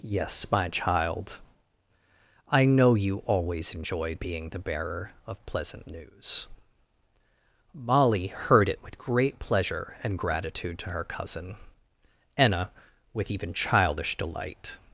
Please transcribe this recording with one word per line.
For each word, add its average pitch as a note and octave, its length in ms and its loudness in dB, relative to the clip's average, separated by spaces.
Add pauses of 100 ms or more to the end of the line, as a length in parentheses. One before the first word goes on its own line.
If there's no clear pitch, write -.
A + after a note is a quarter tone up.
"Yes, - 480 0
my F#2+ 160 2
child; E2+ 720 -2 (1080)
I C3+ 160 6
know C3 300 8
you G2 240 0
always F2 560 0
enjoy E2 400 -4
being E2 340 -6
the F#2 100 -8
bearer E2+ 540 -6 (120)
of - 200 -12
pleasant - 420 -4
news." - 600 -6 (1300)
Molly A#2+ 540 2
heard G#2 400 4
it - 160 -4
with - 140 -16
great B2+ 420 0
pleasure - 640 -2
and G2 160 -2
gratitude E2 600 -4
to - 100 -8
her E2+ 140 -4
cousin; - 520 -4 (800)
Enna F#2 360 4 (420)
with G#2+ 160 -2
even F2+ 240 -6
childish E2 600 2
delight. - 640 -8 (160)